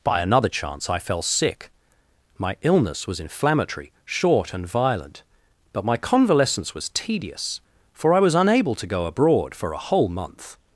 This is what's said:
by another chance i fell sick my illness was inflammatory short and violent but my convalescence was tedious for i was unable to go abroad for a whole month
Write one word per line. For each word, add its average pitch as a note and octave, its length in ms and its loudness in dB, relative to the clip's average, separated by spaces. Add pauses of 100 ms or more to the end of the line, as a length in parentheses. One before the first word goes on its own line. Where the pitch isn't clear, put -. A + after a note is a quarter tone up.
by F2 180 0
another G#2 280 2
chance D2 400 -6
i F2+ 80 -2
fell F2 240 -4
sick - 480 -2 (720)
my F#2+ 240 -4
illness C#3+ 420 2
was F2+ 140 -6
inflammatory E2+ 760 -2 (100)
short D3 480 2
and F2+ 140 -8
violent G#2+ 580 -2 (500)
but G2 120 -6
my A#2 100 2
convalescence D#3 800 2
was - 160 -10
tedious - 720 -6 (320)
for - 180 2
i F3+ 80 6
was F#3+ 140 4
unable F#3+ 420 4
to G2+ 120 -10
go F2+ 180 -2
abroad A#2+ 480 2
for D#2+ 200 -6
a D2 100 -8
whole D3+ 260 0
month - 480 -10 (180)